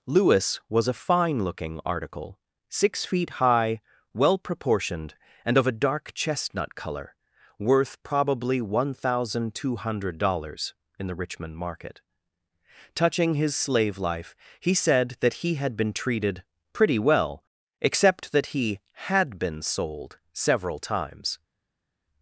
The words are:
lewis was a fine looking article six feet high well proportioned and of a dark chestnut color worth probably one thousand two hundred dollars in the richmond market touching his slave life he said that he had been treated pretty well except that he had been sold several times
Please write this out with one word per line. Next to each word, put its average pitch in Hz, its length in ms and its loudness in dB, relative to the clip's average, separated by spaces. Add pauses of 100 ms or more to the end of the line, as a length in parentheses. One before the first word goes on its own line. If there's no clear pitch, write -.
lewis 139 600 4
was 110 200 2
a 127 100 -2
fine 170 460 0
looking 82 420 -4
article 82 540 -6 (300)
six - 360 -2
feet 180 360 -4
high 117 380 2 (360)
well 156 240 4
proportioned 95 760 -2 (320)
and 120 140 4
of 123 80 2
a 117 120 -2
dark 139 360 -2
chestnut - 580 -4
color 71 420 -8 (440)
worth 135 420 2
probably 131 600 0
one 120 340 0
thousand 120 580 -2
two 131 220 -4
hundred 104 420 -4
dollars 82 560 -2 (260)
in 95 60 -4
the 92 80 -4
richmond 82 420 -8
market 85 460 -8 (920)
touching 170 400 2
his 147 200 0
slave 110 440 2
life 85 360 -4 (240)
he 180 140 0
said 127 460 2
that - 260 0
he 170 80 0
had 139 240 -2
been 107 160 0
treated 104 500 -2 (300)
pretty 180 240 4
well 104 460 2 (360)
except - 520 2
that 147 260 0
he 110 220 -2 (140)
had 175 440 -2
been 80 240 -2
sold 76 560 -6 (160)
several 92 460 0
times 76 580 -4 (840)